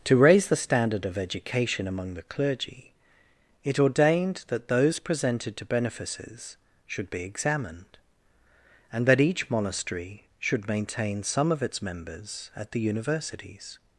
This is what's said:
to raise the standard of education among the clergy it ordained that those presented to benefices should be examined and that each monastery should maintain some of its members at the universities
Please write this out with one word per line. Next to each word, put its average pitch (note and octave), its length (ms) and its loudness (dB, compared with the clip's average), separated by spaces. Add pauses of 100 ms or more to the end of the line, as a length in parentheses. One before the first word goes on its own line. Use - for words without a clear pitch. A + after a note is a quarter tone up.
to C3 120 6
raise E3+ 300 8
the D#3 80 2
standard A2+ 500 0
of F#2+ 120 -4
education G2 720 -4
among F#2 280 -6
the E2+ 80 -12
clergy - 720 -6 (680)
it C#3 160 -2
ordained D#3+ 680 4
that A#2 200 -4
those C3+ 300 4
presented A#2+ 640 -2
to G#2 80 -12
benefices - 880 -6 (300)
should - 240 -8
be F2+ 140 -6
examined G2+ 760 -4 (920)
and A#2+ 160 -2
that C3 140 6
each E3+ 300 2
monastery G2 800 -4 (100)
should A2+ 300 -2
maintain G#2 520 -2
some D3+ 300 0
of D3 100 0
its - 200 -4
members F2 760 -10
at G#2+ 160 -10
the A#2+ 80 -2
universities A2 1000 -4 (180)